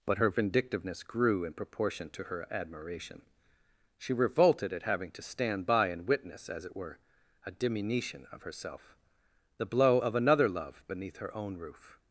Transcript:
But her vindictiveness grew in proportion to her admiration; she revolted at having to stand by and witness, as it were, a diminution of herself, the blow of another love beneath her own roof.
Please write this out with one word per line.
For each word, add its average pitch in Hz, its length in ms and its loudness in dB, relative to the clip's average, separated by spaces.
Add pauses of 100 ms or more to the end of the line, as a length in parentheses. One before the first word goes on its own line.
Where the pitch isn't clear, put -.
But 98 120 2
her 110 120 6
vindictiveness 95 720 0
grew 113 420 2
in 78 80 -6
proportion 95 580 -4
to - 120 -10
her 87 280 -6
admiration; 82 720 -8 (760)
she - 160 -4
revolted 123 600 4
at 87 100 -6
having 92 280 -2
to - 120 -14
stand 104 440 -2
by 110 220 4
and 87 180 -6
witness, - 420 -2
as 85 160 -8
it 90 100 -12
were, 87 240 -10 (460)
a 98 60 -8
diminution 110 800 -2
of - 120 -16
herself, - 540 -12 (600)
the 120 80 -4
blow 127 340 6
of 117 180 0
another 131 340 6
love 80 380 -6
beneath 92 300 -8
her - 180 -8
own 104 220 -6
roof. - 420 -14 (120)